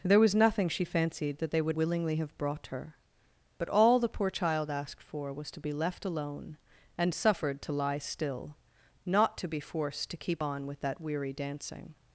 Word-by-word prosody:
There 200 Hz, +2 st, +8 dB
was 220 Hz, -2 st, +7 dB
nothing 215 Hz, -3 st, +5 dB
she 170 Hz, -, 0 dB
fancied 165 Hz, -4 st, -1 dB
that 160 Hz, -1 st, -3 dB
they 160 Hz, -, +3 dB
would 160 Hz, 0 st, -1 dB
willingly 160 Hz, 0 st, 0 dB
have 160 Hz, -1 st, -4 dB
brought 145 Hz, 0 st, -3 dB
her; 135 Hz, +4 st, -8 dB, 0.6 s
but -, -, -3 dB
all 225 Hz, +4 st, +8 dB
the 235 Hz, -1 st, +2 dB
poor 200 Hz, -3 st, -1 dB
child 155 Hz, -5 st, 0 dB
asked 145 Hz, 0 st, -5 dB
for 145 Hz, -2 st, -7 dB
was 150 Hz, +1 st, -7 dB
to -, -, -12 dB
be 150 Hz, -2 st, -4 dB
left 170 Hz, +6 st, -2 dB
alone 150 Hz, -3 st, -5 dB, 0.4 s
and 175 Hz, -1 st, +2 dB
suffered 155 Hz, -11 st, +2 dB
to -, -, -5 dB
lie 140 Hz, 0 st, 0 dB
still, 145 Hz, 0 st, -5 dB, 0.5 s
not 205 Hz, +5 st, +4 dB
to 180 Hz, -, -4 dB
be 155 Hz, -2 st, -3 dB
forced 145 Hz, -1 st, -4 dB
to 170 Hz, -, -7 dB
keep 165 Hz, 0 st, -2 dB
on 140 Hz, -2 st, -3 dB
with 140 Hz, 0 st, -9 dB
that 135 Hz, +2 st, -2 dB
weary 145 Hz, -4 st, -3 dB
dancing! 145 Hz, +2 st, -7 dB
155 Hz, 200 wpm, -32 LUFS, 145-175 Hz, 0.6 s, There